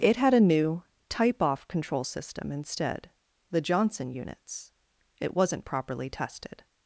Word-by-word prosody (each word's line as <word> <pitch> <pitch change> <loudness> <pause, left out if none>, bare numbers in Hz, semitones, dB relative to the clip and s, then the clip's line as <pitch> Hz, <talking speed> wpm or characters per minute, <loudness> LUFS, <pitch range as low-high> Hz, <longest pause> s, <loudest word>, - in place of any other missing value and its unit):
"It 220 - +7
had 265 +1 +5
a 245 - +9
new 160 -3 +5 0.3
type 230 -5 +2
off 140 -3 +1
control 150 -5 -2
system 130 - -7
instead 145 +1 -4 0.4
the 165 - +3
Johnson 180 -4 0
units. 125 -1 -10 0.5
It - - -4
wasn't 180 -2 +2
properly 130 0 -5
tested." - - -9
160 Hz, 140 wpm, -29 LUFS, 135-205 Hz, 0.5 s, a